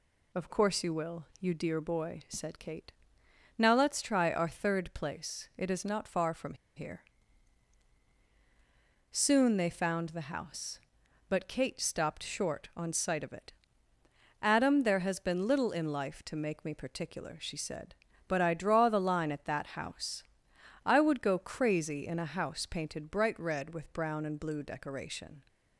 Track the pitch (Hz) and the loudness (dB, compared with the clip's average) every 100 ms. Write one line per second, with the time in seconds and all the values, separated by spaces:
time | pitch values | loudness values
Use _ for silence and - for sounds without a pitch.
0 | _ _ _ 185 - - 202 - 175 160 | _ _ _ -8 -4 4 4 4 -2 -2
1 | 160 170 147 _ 185 165 165 160 160 165 | -4 -8 -14 _ -2 0 0 0 -2 -4
2 | 160 170 - - 156 - - 160 - _ | -4 -10 -10 -8 -8 -10 -10 -10 -12 _
3 | _ _ _ _ _ - 226 240 285 - | _ _ _ _ _ 2 6 8 6 2
4 | - 202 170 - 165 - 208 196 170 - | -2 2 2 2 -2 0 0 0 -2 -6
5 | 147 151 - - - - 180 185 202 214 | -6 -6 -10 -10 -14 -8 -4 -2 -2 -4
6 | - 180 165 165 175 147 _ - - 180 | -4 0 0 -2 -10 -12 _ -14 -12 -12
7 | _ _ _ _ _ _ _ _ _ _ | _ _ _ _ _ _ _ _ _ _
8 | _ _ _ _ _ _ _ _ _ _ | _ _ _ _ _ _ _ _ _ _
9 | _ - - 277 254 202 175 - 170 165 | _ -2 6 6 6 4 2 0 0 0
10 | 170 165 143 175 156 - - - _ _ | -4 -8 -8 -8 -8 -10 -12 -12 _ _
11 | _ _ _ 185 - - 262 - - - | _ _ _ -2 -2 -2 -2 0 -4 0
12 | 156 - - - 185 147 - - 170 160 | -2 -2 -12 -2 -2 -2 -8 -8 -4 -2
13 | - 156 143 - - - _ _ _ _ | -2 -2 -4 -12 -16 -20 _ _ _ _
14 | _ _ _ _ 214 220 269 285 226 196 | _ _ _ _ 4 6 6 6 6 4
15 | 185 185 - 180 202 277 240 170 156 143 | 2 0 0 0 2 2 2 0 -2 -2
16 | 139 - - 156 151 156 - 156 - - | -4 -8 -10 -6 -4 -6 -8 -8 -10 -8
17 | 170 - - 160 - 147 - - - - | -8 -8 -12 -10 -10 -8 -8 -8 -12 -20
18 | _ _ _ 185 175 165 185 220 233 208 | _ _ _ 2 4 2 4 6 6 4
19 | 185 180 156 147 - 147 - - 87 - | 2 2 0 -4 -2 -4 -4 -10 -10 -8
20 | - - - _ _ _ - - - 262 | -8 -8 -14 _ _ _ -20 -8 4 6
21 | 311 277 208 180 - - 240 180 156 143 | 6 4 2 2 -2 0 2 4 0 -6
22 | - 165 160 175 151 139 - 180 151 160 | -4 -4 -4 -4 -4 -4 -6 -4 -4 -8
23 | 151 196 220 - 165 147 151 165 139 - | -4 0 0 0 -4 -2 -4 -10 -8 -4
24 | 156 156 151 151 156 151 139 - 139 135 | -2 -2 -4 -4 -4 -6 -6 -10 -8 -8
25 | 87 - - 147 _ _ _ | -8 -10 -12 -18 _ _ _